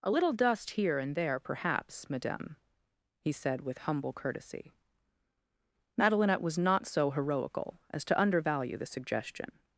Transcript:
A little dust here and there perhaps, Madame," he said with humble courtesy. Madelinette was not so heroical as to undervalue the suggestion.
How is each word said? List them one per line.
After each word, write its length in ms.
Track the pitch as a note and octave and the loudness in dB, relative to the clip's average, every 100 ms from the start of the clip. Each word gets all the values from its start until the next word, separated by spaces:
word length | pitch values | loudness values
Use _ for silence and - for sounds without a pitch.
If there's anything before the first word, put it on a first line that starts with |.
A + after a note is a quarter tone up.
A 80 | F#3+ | 2
little 240 | C#4 F4 | 4 4
dust 380 | A#3 B3 A3+ - | 4 2 2 -2
here 280 | - F#3+ C#3 | 0 2 2
and 160 | C3+ | 0
there 240 | D3 D#3+ C3 | 0 0 -2
perhaps, 720 | - D3 F3 C#3+ - - - | -2 -2 0 0 -2 -12 -6
Madame," 480 | C3 - - - D3+ _ _ _ _ _ _ | -4 -2 -4 -8 -12 _ _ _ _ _ _
he 120 | D#3 | -4
said 280 | C#3+ C#3+ C3 | -2 -2 -2
with 180 | C#3 B2+ | -4 -6
humble 340 | - D3 C3 | -2 -2 -4
courtesy. 600 | - C#3 - - - - _ _ _ _ _ _ _ _ _ _ _ _ - | -6 -6 -6 -10 -12 -14 _ _ _ _ _ _ _ _ _ _ _ _ 2
Madelinette 420 | G#3 G#3+ G#3 F#3+ | 4 6 4 2
was 160 | E3+ D#3+ | 0 2
not 300 | F3+ F#3+ - | 4 4 2
so 240 | - C#3+ | 0 2
heroical 680 | C#3 C#3+ C#3 B2 - - - _ | 0 0 -2 -2 -4 -6 -10 _
as 140 | D3+ | -8
to 140 | - - | 0 2
undervalue 580 | G3+ F3 D3+ C#3+ B2+ - | 4 4 2 0 -2 -4
the 100 | - | -6
suggestion. 720 | - B2 A2+ - - - _ _ | -8 -2 -4 -4 -12 -14 _ _